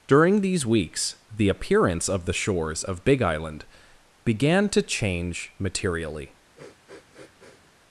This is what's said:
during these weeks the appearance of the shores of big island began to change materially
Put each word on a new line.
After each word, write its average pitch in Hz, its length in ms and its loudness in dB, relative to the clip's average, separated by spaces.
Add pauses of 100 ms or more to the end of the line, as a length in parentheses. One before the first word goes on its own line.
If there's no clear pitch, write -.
during 170 340 6
these 185 240 0
weeks 107 640 -2
the 107 180 2
appearance 110 600 2
of 90 160 -2
the 87 80 -4
shores 80 500 -2
of 90 220 -8
big 131 180 4
island 78 440 -4 (580)
began 151 460 2
to 208 120 2
change 87 760 -6
materially 82 800 -6 (1500)